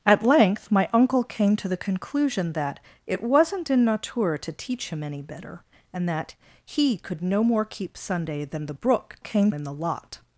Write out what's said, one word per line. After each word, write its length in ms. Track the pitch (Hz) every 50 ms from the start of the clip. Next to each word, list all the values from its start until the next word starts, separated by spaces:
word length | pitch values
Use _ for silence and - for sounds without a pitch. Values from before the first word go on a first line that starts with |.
| _
At 220 | 208 208 - 220
length 460 | 240 285 320 220 180 202 - - -
my 180 | 214 196 190 - -
uncle 300 | 226 254 254 262 254 240
came 320 | - - - 208 202 214
to 100 | 208 -
the 100 | 180 185
conclusion 760 | 180 - - 190 185 - - - 285 294 277 - 202 175 165 156
that 260 | 160 147 139 143 - _ - - _ _
"it 160 | - 185 180
wasn't 480 | - 233 262 294 330 320 403 381 330 -
in 160 | 269 247 240
natur' 540 | 226 214 214 - - - 247 214 175 156 151
to 120 | - -
teach 380 | 156 - - - 254 240 - -
him 140 | 165 151 151
any 180 | 147 147 143
better," 400 | 143 156 - 160 - - - 175 _ _ _ _ _ _ -
and 160 | 180 180 175
that 240 | 165 156 - - - _ _ _ _ _ _
"he 320 | - - - 294 277 220
could 240 | - - - 180 156
no 220 | 175 180 196 202 226
more 220 | 233 233 214 214
keep 300 | 214 - - 196 - _
Sunday 480 | - - - 190 170 165 156 151 147 147
than 220 | 139 - 151 151
the 80 | 143
brook 460 | 147 - - 247 247 - - _ - _
came 320 | - - - 208 202 214 208
in 100 | 147 147
the 80 | 139
lot." 460 | 143 147 165 170 143 - - _ - - _ _ _